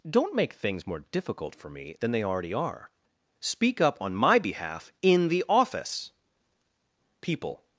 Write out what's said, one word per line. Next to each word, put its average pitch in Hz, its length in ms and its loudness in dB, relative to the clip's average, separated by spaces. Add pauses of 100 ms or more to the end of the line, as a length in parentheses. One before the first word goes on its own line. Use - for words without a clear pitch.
Don't 311 260 2
make 202 200 2
things 95 320 -4
more 82 260 -6
difficult 82 420 -4
for - 140 -18
me 71 320 -12
than 117 120 0
they 110 120 0
already 92 300 -2
are. - 360 -6 (480)
Speak - 440 -2
up 147 180 2
on 98 140 -4
my 143 240 4
behalf 82 540 -6 (100)
in 180 260 6
the 175 180 0
office! - 680 -2 (1080)
People - 420 -4 (160)